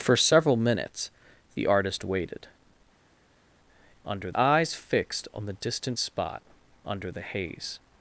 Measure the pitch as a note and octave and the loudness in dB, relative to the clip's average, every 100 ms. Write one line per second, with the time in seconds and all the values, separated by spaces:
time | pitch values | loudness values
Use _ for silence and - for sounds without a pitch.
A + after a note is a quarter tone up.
0 | - A#2+ - D#3+ D#3 A#2 A#2 G#2 G#1 - | 6 4 6 6 6 4 2 0 -2 -8
1 | - _ - - _ - - G2+ F#2+ - | -14 _ -20 -20 _ -2 4 4 2 -4
2 | F#2+ F#2 E2 - - _ _ _ _ _ | -4 -2 -4 -10 -16 _ _ _ _ _
3 | _ _ _ _ _ _ _ _ - - | _ _ _ _ _ _ _ _ -20 -16
4 | - G2+ F#2 E2+ C3 D#3 D#3+ - - A#2+ | -8 -8 -4 0 4 4 2 -6 0 0
5 | - - - G#2+ G#2 F#2+ B2 - - A#2 | 0 -8 -10 -10 -8 -6 -6 -4 -6 -4
6 | - - E2 - _ _ _ _ - G2+ | -4 -4 -4 -6 _ _ _ _ -8 -6
7 | F2+ G2 - G2+ F2 - - - _ _ | -6 -8 -6 -6 -6 -8 -12 -12 _ _